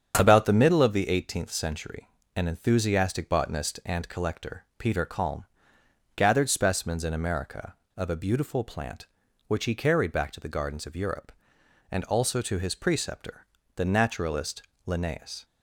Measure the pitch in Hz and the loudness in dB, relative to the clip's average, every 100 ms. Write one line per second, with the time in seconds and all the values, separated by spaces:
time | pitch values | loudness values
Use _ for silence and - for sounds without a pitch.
0 | _ - 98 107 107 104 151 170 127 101 | _ 4 8 8 8 6 6 6 4 2
1 | 92 90 - - - - 85 78 - - | 0 0 0 -8 -6 -4 -4 -6 -10 -16
2 | _ _ _ - 87 82 - 117 107 98 | _ _ _ -4 -2 -2 2 2 4 2
3 | 92 - 82 85 - 78 73 - - 87 | 2 -2 0 0 0 -4 -4 -8 -6 -4
4 | - - 87 - - - _ _ 117 92 | -4 -4 -4 -4 -12 -14 _ _ -2 -2
5 | 80 - 85 71 - _ _ _ _ _ | -2 -2 -4 -4 -12 _ _ _ _ _
6 | _ - 101 123 139 - 98 92 - 82 | _ 2 4 4 2 2 2 0 -4 -4
7 | 82 80 85 78 - - - _ _ - | -4 -2 -2 -4 -6 -12 -14 _ _ -8
8 | 90 82 95 127 147 131 113 - 67 - | -4 -4 -2 -2 -2 -4 -6 -8 -10 -12
9 | - _ _ _ _ 107 - 113 147 165 | -18 _ _ _ _ -2 -2 0 0 2
10 | 92 78 71 - 80 78 73 76 78 85 | 0 -2 -4 -8 -8 -6 -6 -6 -10 -6
11 | 98 - - _ _ _ _ _ _ 92 | -6 -6 -12 _ _ _ _ _ _ -6
12 | - 107 127 123 - 95 92 - 180 165 | 0 0 0 -2 -4 -4 -4 -2 -2 -2
13 | - - - - _ _ _ - 90 104 | -4 -10 -14 -16 _ _ _ -4 2 2
14 | 113 - 82 73 73 - _ _ - 87 | 2 0 -2 -2 -4 -10 _ _ -6 -4
15 | 87 - - - - _ | -4 -6 -12 -16 -16 _